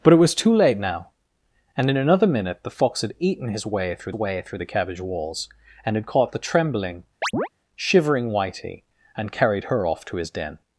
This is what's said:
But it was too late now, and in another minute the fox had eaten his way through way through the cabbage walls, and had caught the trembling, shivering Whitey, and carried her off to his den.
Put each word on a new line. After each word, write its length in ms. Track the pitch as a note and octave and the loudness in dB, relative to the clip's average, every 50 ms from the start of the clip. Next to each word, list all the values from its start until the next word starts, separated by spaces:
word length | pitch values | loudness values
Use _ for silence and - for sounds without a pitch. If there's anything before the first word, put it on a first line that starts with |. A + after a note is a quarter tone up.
| _ | _
But 100 | D#3+ E3+ | 8 8
it 60 | E3 | 8
was 140 | F3 D#3+ - | 6 4 2
too 200 | - - A3 A3+ | 2 2 4 4
late 260 | G#3+ F#3+ C#3 A2+ G2+ | 6 4 4 2 0
now, 320 | G2+ F#2 E2+ E2+ F2 _ _ _ _ _ _ _ _ _ _ _ _ _ _ | -2 -4 -4 -6 -10 _ _ _ _ _ _ _ _ _ _ _ _ _ _
and 120 | - C3 C3+ | -2 0 0
in 80 | C#3 | 0
another 280 | C#3 C3+ D3 F3+ F#3+ A3 | 2 4 4 4 4 4
minute 380 | G3+ D3 A2 F#2+ F2+ F2 _ - | 2 2 0 -2 -4 -6 _ -10
the 80 | G2+ | -14
fox 300 | - - C#3+ B2 - - | -2 0 0 0 0 -2
had 120 | - G#2 - _ | -6 -6 -4 _
eaten 300 | E3+ F#3+ F#3+ - C3 A#2 | -2 -2 -2 -2 -4 -6
his 180 | G2+ G#2+ - | -6 -6 -6
way 260 | A2 G#2 G2+ F#2 F2+ E2+ | -4 -4 -2 -2 -4 -4
through 200 | - - - F#2+ | -6 -8 -10 -6
way 240 | G#2+ A2 G2 F#2+ F2+ | -4 -4 -2 -4 -6
through 200 | - - - F#2+ | -6 -8 -10 -10
the 80 | F2+ | -10
cabbage 340 | - - G#2 F2+ F#2 F2+ F2 | -4 -2 -4 -2 -2 -6 -8
walls, 480 | F#2 F#2 F#2 E2+ D#2 D#2+ E2 - - - - _ _ _ - - _ | -8 -6 -6 -6 -6 -8 -8 -10 -12 -14 -16 _ _ _ -20 -8 _
and 120 | A2+ G#2+ | -4 -4
had 100 | A2 G#2+ | -4 -4
caught 240 | - - C3+ A#2+ - | 0 2 2 2 2
the 80 | - - | -2 -8
trembling, 640 | - - - E3+ D#3+ D#3 A#2+ G#2+ F#2+ F2+ F2+ F2 - _ _ _ - - - D#4 - - _ _ _ _ _ | -8 0 0 0 0 2 -2 -4 -4 -6 -8 -12 -18 _ _ _ -8 -4 -4 -4 -6 -6 _ _ _ _ _
shivering 560 | - - - - F#3 D#3 D3+ D3 B2 A#2+ A#2 | -8 -4 4 4 4 4 4 0 0 0 0
Whitey, 540 | G#2 G2+ F#2+ F#2 - - - F2+ F2+ F2+ _ _ _ _ _ _ _ | 0 -2 -2 -2 -6 -10 -12 -12 -14 -14 _ _ _ _ _ _ _
and 160 | - G#2+ G2+ | -8 -8 -8
carried 320 | - - C3 A2+ G#2 G2 - | 0 2 2 2 2 0 -2
her 200 | - C3+ A#2 F#2 | -2 -2 -2 0
off 200 | E2 D#2+ - - | -2 -2 -4 -6
to 120 | - - | -8 -6
his 140 | F2+ E2 D#2+ | -6 -6 -6
den. 280 | - - D#2 D2+ D#2 - _ _ _ | -6 -8 -8 -8 -10 -16 _ _ _